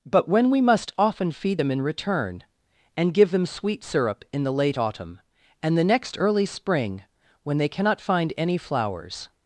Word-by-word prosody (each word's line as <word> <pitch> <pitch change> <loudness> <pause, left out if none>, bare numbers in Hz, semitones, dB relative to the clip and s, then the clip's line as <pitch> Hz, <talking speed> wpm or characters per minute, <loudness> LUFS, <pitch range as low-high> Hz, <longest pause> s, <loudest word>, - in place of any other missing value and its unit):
But 185 -4 +3
when 225 +8 +4
we 270 0 +4
must 235 -6 +3
often 195 -3 +1
feed 195 +4 -3
them 140 -3 0
in 135 +1 -1
return 145 - -3 0.5
and 170 +1 +1
give 205 0 +6
them 185 -2 +1
sweet 205 +3 -5
syrup 105 -5 -2
in 140 0 -2
the 135 -1 -1
late 140 -1 0
autumn 95 -6 -5 0.4
and 160 +1 +1
the 165 - +3
next 240 +6 +1
early 200 +1 +2
spring 120 - -3 0.4
when 145 0 -2
they 145 0 +1
cannot 205 +4 0
find 175 -4 0
any 175 +3 0
flowers. 100 - -5
165 Hz, 185 wpm, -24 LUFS, 135-200 Hz, 0.5 s, give